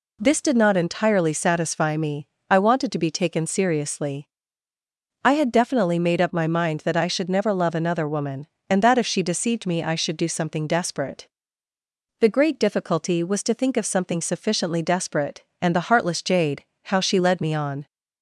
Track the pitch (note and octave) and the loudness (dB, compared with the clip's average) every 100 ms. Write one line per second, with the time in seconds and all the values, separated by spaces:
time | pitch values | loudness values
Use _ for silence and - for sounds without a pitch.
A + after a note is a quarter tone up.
0 | _ _ G#3+ D#4 D#4+ A#3+ G#3+ F#3 E3+ - | _ _ 0 2 2 4 4 4 0 0
1 | A3 G3+ D#3+ D#3+ F#3 E3+ D#3+ - D#3 D#3 | 2 2 2 0 0 0 -2 -2 -2 0
2 | D3+ D3 - _ _ F#3+ G#3 C4 A#3 F3 | -2 -6 -10 _ _ 2 4 2 0 -2
3 | E3 - F3 E3 D#3+ - F#3+ D3+ D3 - | -4 -2 -2 -2 -4 -2 0 0 -4 -6
4 | D3 C#3 - _ _ _ _ _ _ _ | -6 -6 -12 _ _ _ _ _ _ _
5 | _ _ A#3+ D4 C4+ A3+ A#3+ B3+ F3 F3 | _ _ 0 2 4 2 2 2 2 2
6 | F3 E3+ F3 F3 D#3+ E3+ E3+ D#3 - E3 | 2 2 0 0 0 0 -2 -2 -2 0
7 | F3 - F3 F#3 G#3+ F#3+ E3+ D#3+ E3 E3+ | -2 -4 -2 0 0 0 0 0 -2 -2
8 | D3+ D3+ C#3+ C3+ - _ _ G3 A#3 B3 | -2 -2 -4 -8 -14 _ _ 4 4 4
9 | - - F3 E3+ A#3 A#3 F3+ E3 D#3+ D#3+ | 2 -2 -2 -2 -2 -2 -2 -2 -2 -4
10 | - D#3+ E3 - D#3 D#3 D3+ E3 F3+ - | -4 -2 -4 -2 -4 -4 -2 -2 -2 -6
11 | C3+ - - _ _ _ _ _ _ _ | -6 -8 -20 _ _ _ _ _ _ _
12 | _ _ A3+ B3+ D#4 C4+ G#3 G3 - E3+ | _ _ 2 4 0 2 0 0 -2 -2
13 | - E3+ E3+ G3+ - A3+ C4 B3 G3 F#3+ | 0 -2 -2 -2 -2 -2 0 -2 -2 -2
14 | F3 E3+ - F3+ - A3 F3+ E3+ D#3+ F3+ | -2 -4 -4 -4 -2 -2 -2 -2 0 -2
15 | - D#3 C#3+ - _ _ F3+ E3+ D#3+ A#3 | -2 -2 -4 -8 _ _ 0 0 2 2
16 | E3+ E3 - F#3 D#3 C#3 _ _ - F#3+ | 2 -4 0 0 0 -4 _ _ -2 -2
17 | F#3 F#3+ F3+ F#3 D#3+ D#3 C#3+ C#3 D3 _ | 2 2 2 2 -2 -2 -4 -6 -12 _
18 | _ _ | _ _